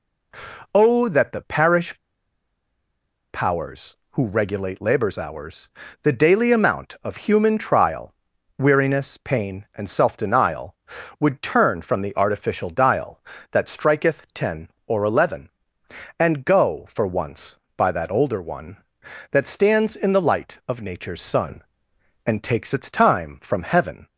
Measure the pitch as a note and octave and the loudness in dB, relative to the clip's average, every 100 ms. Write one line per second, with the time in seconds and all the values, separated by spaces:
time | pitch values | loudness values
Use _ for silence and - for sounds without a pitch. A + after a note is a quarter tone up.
0 | _ _ _ - - - - G3+ A3 A#3+ | _ _ _ -20 -18 -20 0 4 6 4
1 | A#3+ C#3+ C#3+ - - - E3 F3 F3 - | 2 2 2 -2 -6 2 4 4 0 -12
2 | _ _ _ _ _ _ _ _ _ _ | _ _ _ _ _ _ _ _ _ _
3 | _ _ _ - G2+ F2 C#2 - - - | _ _ _ -4 -2 -2 -6 -12 -20 -20
4 | _ - A2+ G#2+ G2 G2 F#2+ F#2+ G#2 C3+ | _ -4 0 0 -2 -4 -6 -4 -2 0
5 | G#2+ F#2+ D#2 D2+ D2+ - - - - - | 0 -4 -10 -10 -14 -16 -20 -20 -20 -2
6 | D3+ A#2 D#3 G3 A#3+ A#3 F3+ D2 C#2 - | 0 4 4 4 4 4 2 0 -10 -10
7 | G#2+ - - G#3 A3 A3 - B2 F2 C2+ | -10 -6 2 4 4 0 2 2 4 0
8 | A1+ _ _ _ _ - C3+ C#3 C3+ C#3 | -12 _ _ _ _ 0 4 4 2 -2
9 | C#3 - - B2+ G2 F#2+ - - G2+ - | -4 -14 -4 -2 -2 -8 -14 -12 -6 2
10 | B2+ - G2+ B2 G2 C#2+ B1+ _ _ - | 0 0 0 2 2 -2 -12 _ _ -18
11 | - - D3 C3 - B3 E3+ F2 - A2 | -18 -2 -2 0 -2 2 2 0 -4 -4
12 | G2+ - G2+ G#2 - F#2+ F#2 E2+ C3 F#2+ | -2 0 0 0 -4 -6 -6 2 2 2
13 | - - - - - G#2 F#2 - D3+ D3+ | -4 -16 -20 -20 -2 -2 -2 -2 0 2
14 | E3 D3+ _ - A#2 D#2+ D#2+ _ - A2 | 0 -2 _ -6 -6 -6 -12 _ -4 0
15 | G#2 A#2+ E3+ D2 C#2 _ _ _ _ - | 2 2 0 -2 -14 _ _ _ _ -20
16 | - _ E3+ D3+ C3 F#3+ A#2 D2+ - - | -20 _ 0 0 2 4 2 -2 -8 -4
17 | G2+ F2 D2+ C#2+ - - _ - F#2+ E2+ | -2 -2 -6 -10 -16 -18 _ 0 0 0
18 | E2 G2+ C#3+ G#2+ D#2+ C#2 D#2 G2 _ _ | -2 0 0 -2 -6 -10 -12 -18 _ _
19 | - - - C#3+ C3 - G3+ A3 A3 - | -20 -20 0 0 0 0 2 4 0 -2
20 | G3 G3 D#3 F#2+ - - - A#2+ G2+ F2+ | 2 2 2 0 -4 -14 -8 -8 -8 -10
21 | - E2+ - C3 E2 - _ _ _ _ | -10 -8 -2 -2 -2 -10 _ _ _ _
22 | _ _ - G#2+ - A#2 - C3+ - - | _ _ -2 -2 0 -2 -2 -6 -4 2
23 | A3+ G#2 D#2 C#2 - G2 F2 F3 G#2 A#1 | 4 4 -4 -16 -4 -4 2 0 0 -12
24 | - | -20